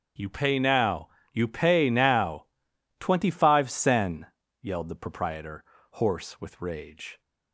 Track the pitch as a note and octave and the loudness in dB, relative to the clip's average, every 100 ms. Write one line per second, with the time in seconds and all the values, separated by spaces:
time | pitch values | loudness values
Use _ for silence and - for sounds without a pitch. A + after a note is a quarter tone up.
0 | _ - G2 - C#3 C3+ C3 C3 A2+ E2 | _ -10 -10 -4 0 2 2 4 2 0
1 | - _ _ - A#2 - E3 F3 C#3+ A#2+ | -8 _ _ -2 -2 2 2 4 4 4
2 | C3+ B2 F#2 D2+ _ _ _ _ _ _ | 4 4 0 -6 _ _ _ _ _ _
3 | - F3+ F#3+ - D#3 D3 C3 - C#3 A#2+ | -2 0 0 2 4 4 2 -2 2 2
4 | G2 D#2+ E2 _ _ _ G2+ F2 E2 - | 0 -4 -12 _ _ _ -8 -8 -8 -10
5 | F2+ - F2 D#2 D#2 D2+ _ _ _ - | -12 -6 -6 -6 -12 -16 _ _ _ -2
6 | A2 E2+ - - - - F2+ D#2+ D2+ D#2 | -2 -2 -8 -14 -16 -10 -8 -8 -12 -16
7 | - - _ _ _ | -18 -18 _ _ _